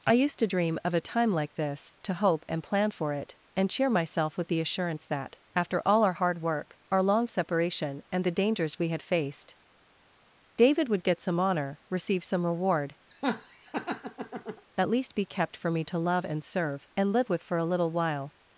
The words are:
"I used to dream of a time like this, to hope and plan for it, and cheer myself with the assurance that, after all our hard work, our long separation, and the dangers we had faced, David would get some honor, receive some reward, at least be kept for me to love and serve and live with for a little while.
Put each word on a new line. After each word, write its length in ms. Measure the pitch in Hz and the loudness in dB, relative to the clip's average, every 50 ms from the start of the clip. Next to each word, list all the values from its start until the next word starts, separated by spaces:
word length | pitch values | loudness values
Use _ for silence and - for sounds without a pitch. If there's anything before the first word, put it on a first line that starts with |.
| _ | _
"I 80 | 226 226 | 4 4
used 260 | 247 269 285 - - | 4 4 2 2 0
to 80 | 240 | 0
dream 340 | 185 - 185 170 165 160 - - | 0 2 0 2 0 0 -2 -2
of 100 | 180 170 | 0 0
a 60 | 170 | 0
time 320 | - - - 233 233 226 | -2 0 0 0 2 2
like 220 | 190 160 151 - - | 2 0 -2 -2 -4
this, 380 | - 151 147 143 - - - - _ | -4 -4 -4 -4 -6 -8 -10 -12 _
to 100 | - - | -6 -4
hope 320 | - 170 208 196 165 151 - | -2 2 2 2 2 2 -2
and 160 | - 160 160 | -4 -4 -4
plan 300 | - - - 196 208 214 | -2 -2 0 0 0 0
for 220 | - - 160 147 147 | 0 -2 -4 -2 -2
it, 240 | 143 - - - _ _ _ _ | -4 -6 -10 -14 _ _ _ _
and 160 | 190 196 190 | 0 0 0
cheer 180 | - - 269 269 | 2 0 2 2
myself 480 | 233 180 165 - - 175 156 156 - | 2 2 0 0 0 0 0 0 -2
with 100 | - 165 | -4 -2
the 140 | - 170 160 | 0 0 0
assurance 460 | 160 - - - 180 170 156 151 - | 0 -2 -2 -2 -2 -4 -4 -6 -4
that, 300 | - 151 139 135 - - - _ _ - | -6 -4 -6 -6 -10 -12 -20 _ _ -2
after 260 | 180 175 - - - - | -2 -2 0 -2 0 4
all 160 | - 208 226 220 | 4 6 6 6
our 100 | 190 | 4
hard 320 | 170 - 190 175 175 170 | 2 2 0 0 0 0
work, 380 | 160 165 156 147 - _ - _ _ _ | -2 -2 -2 -2 -4 _ -18 _ _ _
our 100 | 190 190 | 2 2
long 280 | 185 196 202 226 240 233 | 4 4 4 2 2 0
separation, 760 | - 190 170 - 175 165 170 175 - - 160 143 139 143 - _ | -2 -2 -2 0 2 2 2 2 0 -2 -2 -2 -4 -8 -8 _
and 140 | - 185 175 | -2 0 0
the 80 | 180 | 0
dangers 440 | 170 196 190 214 220 - 165 151 - | 0 2 2 2 2 0 0 -2 0
we 120 | - 170 165 | -2 -2 -2
had 140 | 165 156 | -2 -4
faced, 520 | - - 185 170 147 139 147 - - - - - - _ _ _ _ _ _ _ _ _ _ _ _ _ _ _ _ _ _ | -2 0 0 0 0 -2 -4 -8 -10 -12 -16 -20 -20 _ _ _ _ _ _ _ _ _ _ _ _ _ _ _ _ _ _
David 320 | - 233 269 294 330 320 240 | 4 6 6 6 4 2 0
would 160 | 214 185 - | 0 0 2
get 160 | 196 175 - | 0 0 0
some 180 | - 185 170 170 | 0 -2 0 0
honor, 420 | 185 190 185 160 139 139 147 - _ _ | 0 0 0 0 -2 -4 -8 -14 _ _
receive 360 | 185 180 - - 196 180 - | -4 -2 0 0 -2 -2 0
some 200 | - 196 175 175 | -2 -2 0 0
reward, 520 | 170 170 170 185 190 175 151 143 143 - _ _ _ - - - 269 - - - - - - - - - - - 349 349 - - - - - - - - - - - - - - _ _ | 0 0 0 0 2 2 0 0 -4 -8 _ _ _ -12 -4 -2 -2 -2 -2 -8 -20 -20 -20 -20 -8 -8 -8 -6 -6 -8 -8 -8 -14 -12 -12 -12 -10 -12 -12 -12 -12 -14 -14 -18 _ _
at 120 | - 185 160 | -2 0 2
least 260 | 220 254 262 - - | 0 -2 -2 -2 -4
be 100 | 214 196 | -4 -4
kept 320 | _ - - 170 - - | _ -2 -2 -2 -2 -4
for 120 | - - 170 | -4 -2 -2
me 140 | 165 165 160 | -2 -2 -2
to 160 | - - 170 | -2 -4 -2
love 240 | 165 175 180 180 180 | 0 0 0 0 -2
and 220 | - 151 156 151 | -2 -6 -6 -6
serve 420 | - - 190 170 147 139 139 - _ _ | -4 -4 -2 -2 -2 -4 -6 -10 _ _
and 160 | - 196 202 | -2 0 2
live 180 | 196 240 254 - | 2 0 2 0
with 140 | 185 160 - | -2 -2 -2
for 140 | - 180 | -4 -2
a 80 | 165 165 | -2 0
little 260 | 165 180 175 175 165 | 0 0 0 0 0
while. 440 | 160 170 165 165 151 143 135 143 _ _ _ _ _ | 0 0 0 0 -2 -4 -6 -10 _ _ _ _ _